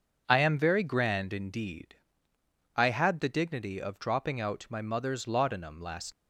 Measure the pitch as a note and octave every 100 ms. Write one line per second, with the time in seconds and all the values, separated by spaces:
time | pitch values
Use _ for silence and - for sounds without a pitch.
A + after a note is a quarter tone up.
0 | _ _ - B2+ D#3 D3 D#3+ G3 D#3+ B2+
1 | A#2 G2+ F#2+ G2 F#2+ A#2 G#2 D#2+ - -
2 | _ _ _ _ _ _ _ - B2+ A#2
3 | F3 E3 C#3+ D3+ E3+ C3 G#2 F#2+ G2+ G2+
4 | A#2 B2 D#3 B2+ G#2 G#2 - A2+ G#2+ A2+
5 | C3 C3 - A#2+ C3+ G2 E2+ D#2 E2+ E2+
6 | - _